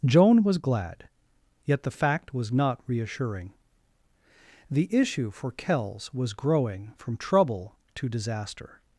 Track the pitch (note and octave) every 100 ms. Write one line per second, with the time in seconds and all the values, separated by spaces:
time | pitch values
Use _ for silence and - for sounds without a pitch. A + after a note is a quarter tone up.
0 | C3+ D3 G3+ A#3 G3+ F3+ C#3 A#2 F2 -
1 | - _ _ _ _ _ - C#3+ C3+ -
2 | D3 D3+ - C3 A2 B2 C#3 A#2+ - A#2
3 | A2+ - B2 G2 F2+ _ _ _ _ _
4 | _ _ _ _ - - _ C#3 F#3 A#3
5 | C4 - A2+ - C3 - - D3+ G2+ G2+
6 | - B2+ B2 G2+ C#3 D#3+ A#2+ G2 G#2+ -
7 | - A2+ - F#3+ D#3+ G2+ F#2 _ _ -
8 | C3 A2+ A2 G#2+ G2+ - - - _